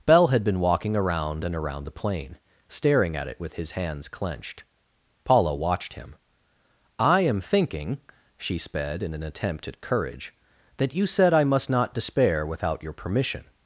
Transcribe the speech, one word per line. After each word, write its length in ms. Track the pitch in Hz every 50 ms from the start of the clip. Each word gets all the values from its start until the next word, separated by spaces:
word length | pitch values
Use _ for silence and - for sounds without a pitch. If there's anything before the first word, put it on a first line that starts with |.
| _
Bell 220 | - 160 175 180
had 160 | 135 131 123 101
been 160 | 110 98 92
walking 360 | 87 90 87 85 - 107 107
around 480 | 104 95 90 85 82 78 76 78 80 92
and 120 | 87 85
around 280 | 82 78 73 69 73 73
the 80 | 71
plane, 460 | - - - 104 98 82 69 - - - _ _ _ _ _
staring 480 | _ - - - 147 147 131 98 85 80
at 120 | 71 67
it 120 | 65 57 _
with 140 | 82 80 -
his 180 | - 85 -
hands 360 | - 92 90 82 76 73 73
clenched. 560 | - - - 101 87 71 58 - - - - - _ _ _ _ _ _ _ _ _ _ _ _
Paula 320 | - 131 120 90 78 73
watched 380 | 71 78 87 90 - - - -
him. 220 | - 55 - - _ _ _ _ _ _ _ _ _ _ _ _ _ _ _ _
"I 240 | - 113 139 170 196
am 200 | 190 151 107 98
thinking," 580 | - - - 202 180 - - 76 73 80 139 - _ - _ _ _ _ _
she 200 | _ - - 90
sped 460 | 82 - - - 76 73 73 76 90 98
in 100 | 85 78
an 100 | 78 80
attempt 440 | 78 - - - 98 80 78 -
at 140 | - - _
courage, 520 | - - 127 113 82 64 62 65 - - _ _ _ _ _ _ _ _ _
"that 180 | - 135 131 -
you 100 | 175 202
said 280 | 185 - - 185 180 165
I 100 | 156 147
must 260 | 139 135 135 - -
not 240 | 131 123 120 - -
despair 520 | 117 - - _ 139 127 101 82 76 78
without 360 | 78 80 - - 85 78 -
your 120 | - 78 76
permission. 520 | - - 87 98 123 135 - - - - - _ _ _